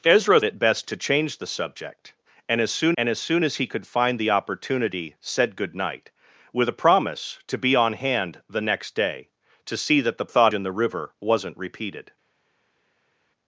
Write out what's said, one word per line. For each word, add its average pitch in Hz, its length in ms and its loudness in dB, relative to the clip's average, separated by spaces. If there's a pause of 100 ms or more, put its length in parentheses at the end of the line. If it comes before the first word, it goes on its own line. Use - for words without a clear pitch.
Ezra 190 400 6
it 98 140 -2
best 113 300 0
to 101 100 -6
change 147 400 -2
the 92 80 -10
subject, - 680 -10 (360)
and 117 100 0
as 110 120 0
soon 160 260 0
and 120 100 0
as 113 120 -2
soon 165 260 0
as 147 120 -2
he 131 100 -2
could 104 200 -8
find 123 320 0
the 107 120 0
opportunity 98 880 -2
said 120 360 -2
good 90 200 -6
night, 82 340 -6 (420)
with 120 160 2
a - 40 -2
promise 160 760 0
to 127 100 -4
be 127 180 0
on 113 180 2
hand 110 540 -4
the 107 140 -4
next 107 320 -4
day 80 340 -4 (380)
to - 100 -6
see 147 240 2
that 117 180 -2
the 98 80 -4
thought 113 280 6
in 101 100 -2
the 95 80 -4
river 92 480 -4
wasn't 101 380 -2
repeated. 92 540 -10 (1400)